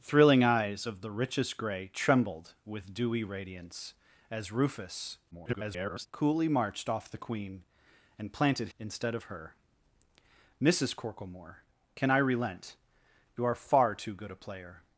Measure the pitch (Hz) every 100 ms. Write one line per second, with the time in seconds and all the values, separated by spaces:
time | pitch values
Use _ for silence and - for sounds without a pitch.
0 | - 147 151 131 120 117 104 101 117 95
1 | 107 104 127 - 123 - 107 95 95 -
2 | - 131 104 80 - _ - 107 92 95
3 | 120 117 101 98 92 92 85 - - -
4 | _ _ _ 110 92 110 139 - 92 -
5 | - - _ 85 82 107 107 92 98 -
6 | - - 147 156 160 139 104 - - 110
7 | - - - 110 101 95 92 _ _ _
8 | _ - 104 - 147 131 107 - 107 -
9 | 117 117 - 90 78 _ _ _ _ _
10 | _ _ _ _ _ _ 143 175 127 -
11 | 113 - 95 90 82 87 _ _ _ -
12 | 135 135 135 123 120 87 - - _ _
13 | _ _ _ - 120 117 - 139 120 101
14 | - 95 104 95 - 95 90 85 _